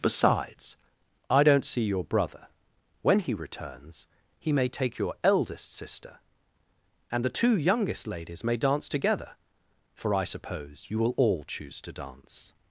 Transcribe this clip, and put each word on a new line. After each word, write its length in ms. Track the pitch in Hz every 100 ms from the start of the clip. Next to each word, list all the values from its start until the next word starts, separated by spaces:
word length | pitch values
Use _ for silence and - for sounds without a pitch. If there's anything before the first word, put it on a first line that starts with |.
Besides, 760 | 110 - 175 104 65 - - - _ _ _ _ _
I 140 | 135
don't 220 | 147 143
see 180 | - -
your 200 | 110 95
brother: 440 | 87 107 87 - - _ _ _ _ _
when 160 | - 208
he 160 | 165
returns, 720 | 95 78 - 73 64 76 - - _ _ _
he 120 | 156
may 160 | 147 127
take 300 | - 131 -
your 160 | 95 -
eldest 520 | 185 196 120 82 - -
sister; 440 | 78 - - - _ _ _ _ _ _ _ _ _
and 120 | 123
the 140 | 120 -
two 180 | 240
youngest 520 | 208 147 240 180 - -
ladies 360 | 87 82 85
may 140 | 117 120
dance 320 | 139 147 -
together, 440 | 143 202 214 - - _ _ _ _ _
for 220 | - 107
I 80 | 98
suppose 640 | 95 92 - 87 73 73 -
you 80 | 110
will 160 | 113 127
all 280 | 120 85
choose 360 | - - 71 -
to 100 | -
dance.' 600 | 78 67 65 - - - _ _